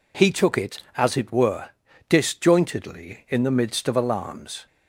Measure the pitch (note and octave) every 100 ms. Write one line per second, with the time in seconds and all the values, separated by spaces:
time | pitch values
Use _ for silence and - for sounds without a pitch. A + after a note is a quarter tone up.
0 | _ - G3 - F#3+ - G2 - - -
1 | B2 C#3 G#2+ A#2+ A#2 E2+ - _ _ _
2 | _ D#3+ - - E3+ F3 E3+ G#2+ F#2 E2+
3 | E2+ - _ B2 B2+ B2+ A#2 - - B2
4 | A#2+ G#2 E2+ - - - - _